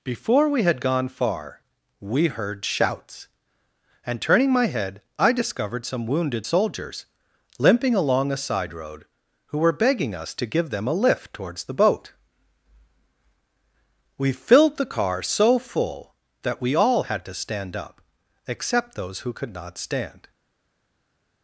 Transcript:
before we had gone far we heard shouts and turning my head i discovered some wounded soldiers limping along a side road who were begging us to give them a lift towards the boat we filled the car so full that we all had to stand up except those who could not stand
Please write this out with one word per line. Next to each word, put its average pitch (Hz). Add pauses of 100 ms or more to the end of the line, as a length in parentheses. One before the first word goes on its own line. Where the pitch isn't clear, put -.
before 247
we 277
had 170
gone 127
far 82 (380)
we 113
heard 104
shouts - (760)
and 120
turning 247
my 247
head 101 (160)
i 190
discovered 120
some 117
wounded 131
soldiers 165 (540)
limping 233
along 139
a 135
side 92
road 78 (400)
who 151
were 160
begging 208
us 80
to 120
give 156
them 104
a 139
lift 220
towards 95
the 135
boat 185 (2000)
we 135
filled 294
the 277
car 92
so 233
full 87 (280)
that 123
we 127
all 214
had 104
to 92
stand 98
up - (460)
except 240
those 95
who 123
could 120
not 87
stand - (1160)